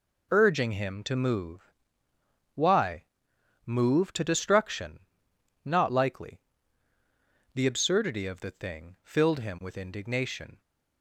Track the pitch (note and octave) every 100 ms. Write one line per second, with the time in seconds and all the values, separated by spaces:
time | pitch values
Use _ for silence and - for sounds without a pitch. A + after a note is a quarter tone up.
0 | _ _ _ G3 A3 C#3 A#2+ G2+ G2+ G2
1 | G#2 C3 B2+ A2 E2+ E2+ _ _ _ _
2 | _ _ _ _ _ - D#3+ F#3 F#2+ E2
3 | _ _ _ _ _ _ - A#2+ A#2+ C#3+
4 | F#3+ - D#3+ E3 - G#3 - - D#2 D#2+
5 | _ _ _ _ _ _ C#3 F3 D#3+ B2+
6 | C3 - - - _ _ _ _ _ _
7 | _ _ _ _ _ B2+ C3 A#2+ - F#3+
8 | G#3+ G#2 F#2+ F#2+ F#2+ _ F#2+ D#2+ E2+ -
9 | _ D3+ D#3+ D3 G#2+ F2 F#2 G2 F#2 G2+
10 | G2+ B2 C3 - - - _ _ _ _